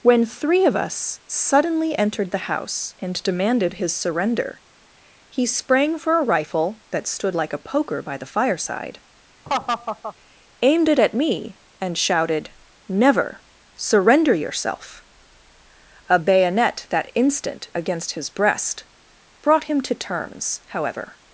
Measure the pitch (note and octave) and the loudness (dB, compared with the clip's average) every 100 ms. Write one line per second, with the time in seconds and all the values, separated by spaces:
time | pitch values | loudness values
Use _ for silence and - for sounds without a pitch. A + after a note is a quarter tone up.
0 | A#3+ A#3+ A3+ - D4 F4+ F#4 F#3 D#3+ - | 6 6 2 -2 0 4 4 2 -4 -6
1 | - - - - - C#4 E4 D#4+ D#4+ D4+ | -8 -10 -10 -6 2 2 2 0 -2 0
2 | G#3 - F#3 F#3 - D#3 - - - - | -2 -2 -4 -4 -4 -6 -4 -8 -10 -8
3 | F3+ F3+ - F3+ G3+ B3 F3 - F3 - | -8 -4 -2 0 0 2 0 -2 -4 -2
4 | F3+ D#3+ G3+ A#3 - - _ _ _ _ | -4 0 0 0 -4 -8 _ _ _ _
5 | _ _ _ - B3 - - C4 D4+ D#4+ | _ _ _ -4 -2 -4 0 2 2 -2
6 | D#4+ E4 B3+ E3 D3+ E3 E3 A3+ _ E3 | 0 0 2 0 0 -2 -2 -4 _ -6
7 | - - G3 E3+ D#3 C#3+ - C#4+ D4 C3+ | -6 -4 -2 -2 -4 -6 -2 -2 -2 -6
8 | D3+ C#3 - G#3 B3 F3+ - - - - | -6 -10 -4 -2 0 -2 -6 -8 -10 -14
9 | _ _ _ _ - C4 - A#3 - G#3 | _ _ _ _ -4 -4 -2 -4 -6 -8
10 | - - _ _ _ _ B3+ E4 D#4 C#4+ | -12 -14 _ _ _ _ 4 4 4 4
11 | G#3+ A3 D#4 F3+ - - _ _ F#3 E3+ | 4 2 0 -2 -6 -14 _ _ -6 -4
12 | - F3 D#3+ D#3 D3+ - _ _ - F#3+ | 0 0 0 -2 -4 -20 _ _ -4 4
13 | C4 G#3+ - - _ _ _ - - G#3 | 4 4 0 -8 _ _ _ -12 2 4
14 | F#3 D4 D4+ F3 - - - - - - | 6 6 4 2 -2 -4 -6 -6 -12 -20
15 | _ - _ _ _ _ _ _ _ - | _ -20 _ _ _ _ _ _ _ -20
16 | - F3+ D#3+ F#3+ F3+ G3 A#3+ - - E3+ | 2 2 6 4 4 2 0 -2 -4 -4
17 | - - C4+ - - - - F3 E3+ E3+ | -2 0 0 0 -8 -10 -8 -6 -4 -6
18 | - - C#3 - G#3 - - - - _ | -6 -8 -8 0 0 0 -6 -8 -14 _
19 | _ _ _ _ D4 D#4 - D4 C4 A#3+ | _ _ _ _ 2 2 2 -2 -2 -6
20 | - E3+ - - - - - F#3+ C#3 - | -4 -6 -8 -8 -8 -10 -8 -4 -4 -6
21 | - - _ | -12 -16 _